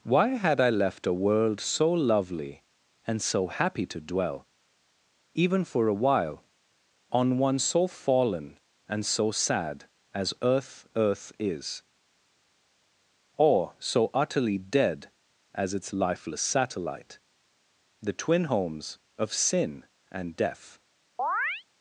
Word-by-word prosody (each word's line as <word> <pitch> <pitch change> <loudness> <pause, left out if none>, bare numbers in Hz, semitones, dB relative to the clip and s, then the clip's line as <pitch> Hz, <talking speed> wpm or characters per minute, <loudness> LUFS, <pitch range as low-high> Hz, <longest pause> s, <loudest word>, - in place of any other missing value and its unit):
Why - - +5
'had 185 - +2
I 125 -1 +6
left 100 -4 0
a - - +2
world 105 +3 +2
so 155 +7 +2
lovely 95 - 0 0.4
and 110 -1 -2
so 95 - +1
happy 85 - -1
to 80 - -9
dwell, 80 -3 -3 0.9
even 185 +3 +3
for 120 -8 0
a 105 - +3
while, 110 - +1 0.7
on 125 +1 +3
one 135 0 +2
so 170 +7 +3
fallen 125 - 0 0.3
and 105 0 -3
so 105 +1 +2
sad 105 - -1 0.2
as 95 -2 -2
earth 130 +1 0
earth 105 -3 0
is, - - -4 1.5
or - - +4
so 110 - +1
utterly 130 -5 +1
dead 95 - 0 0.4
as 100 0 -2
its 95 0 -6
lifeless 95 -2 -2
satellite, - - -2 0.8
the - - -3
twin 170 +2 +1
homes 85 - -3 0.2
of - - -3
sin 70 -3 +1 0.3
and 90 -4 -8
death? - - -4
110 Hz, 120 wpm, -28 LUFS, 95-135 Hz, 1.5 s, I